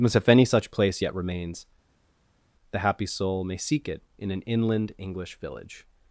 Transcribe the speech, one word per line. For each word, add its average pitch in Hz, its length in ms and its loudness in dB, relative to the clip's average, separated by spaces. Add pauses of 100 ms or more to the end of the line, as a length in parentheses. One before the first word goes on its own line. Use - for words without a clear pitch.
as 113 100 2
If 110 140 4
any 120 160 10
such - 260 0
place 98 320 0
yet 92 120 -2
remains, 87 520 -8 (1040)
the 101 80 -6
happy 98 280 0
soul 95 380 -4
may 92 120 -6
seek - 320 -4
it 82 140 -10 (160)
in 98 120 -6
an 95 120 -6
inland 113 560 0
English 92 420 -10
village. - 460 -14 (240)